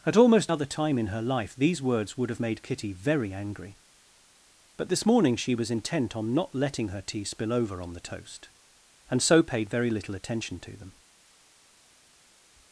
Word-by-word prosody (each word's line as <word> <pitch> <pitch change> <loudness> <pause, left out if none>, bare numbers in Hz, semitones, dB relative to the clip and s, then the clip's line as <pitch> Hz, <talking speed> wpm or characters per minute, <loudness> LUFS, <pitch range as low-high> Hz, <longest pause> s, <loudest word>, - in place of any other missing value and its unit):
At 160 +5 +1
almost 225 -7 +8
other 160 -4 0
time 155 -1 -1
in 110 -2 -1
her 110 +3 -5
life 120 -4 -2
these 150 +4 +2
words 115 -6 -1
would 125 -1 -2
have 120 - -5
made 115 -2 -3
Kitty 110 -6 -6
very 105 +2 -1
angry; 100 -1 -10 1.0
but - - -5
this 180 +2 0
morning 225 - +6
she 125 +2 0
was 115 -1 -3
intent 120 - -2
on 110 +1 -3
not - - -1
letting 135 -4 -1
her 100 0 -9
tea 100 +1 -7
spill 110 +3 -4
over 115 -7 -1
on 85 -1 -11
the 85 - -13
toast, - - -13 0.6
and 125 0 +2
so 165 +3 +8
paid 110 -8 -3
very 120 +2 0
little 105 -2 -5
attention 100 -2 -6
to - - -16
them. 95 -2 -18
115 Hz, 185 wpm, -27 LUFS, 105-135 Hz, 1.0 s, almost